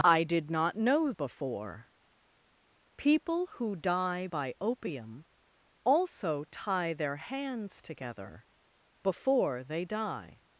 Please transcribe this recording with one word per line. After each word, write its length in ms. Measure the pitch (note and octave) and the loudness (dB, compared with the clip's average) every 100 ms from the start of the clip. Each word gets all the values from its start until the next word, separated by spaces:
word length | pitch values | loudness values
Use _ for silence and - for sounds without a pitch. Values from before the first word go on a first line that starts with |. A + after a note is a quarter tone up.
I 200 | F3 E3 | 8 6
did 260 | D#3+ E3+ D3+ | 4 0 0
not 260 | D#3+ E3 | 0 0
know 360 | G#3+ A3+ D4 D4+ | 2 4 4 2
before. 800 | A3 C#3 - C3+ G#2 G#2 F2 - _ _ _ _ _ _ _ _ _ _ - | -2 -6 -4 -4 -4 -6 -10 -16 _ _ _ _ _ _ _ _ _ _ 0
People 500 | C#4+ D4+ - E4+ F4+ | 4 4 2 -2 -2
who 280 | - A3+ | -4 -4
die 520 | F#3 E3 F3+ F#3 F3+ | -2 0 0 0 -2
by 300 | F#3 D#3 C3 - | -4 -4 -4 -2
opium 640 | G#3 B3+ F#3 C3+ A2+ A#2 - _ _ _ _ _ | -2 -2 -4 -6 -8 -14 -16 _ _ _ _ _
also 600 | B3+ D4+ F#4 - F3+ D3 D3+ | 4 4 2 -2 -2 -2 -4
tie 420 | - - F#3+ E3+ | -8 -2 0 0
their 220 | D3+ D3 C#3+ | -2 -2 -4
hands 680 | - C4+ C#4 B3 G3+ - | -6 -6 -4 -6 -8 -10
together 640 | - D3+ B2+ A2+ G2 F#2 _ _ _ _ _ _ | -12 -8 -8 -8 -12 -14 _ _ _ _ _ _
before 640 | G3 - - C4+ E3+ B2 | -2 0 2 4 4 0
they 200 | C3 D#3+ | -4 -4
die. 580 | F3+ G#3+ G#3+ B2+ F2 - _ | -2 -2 -2 -4 -8 -18 _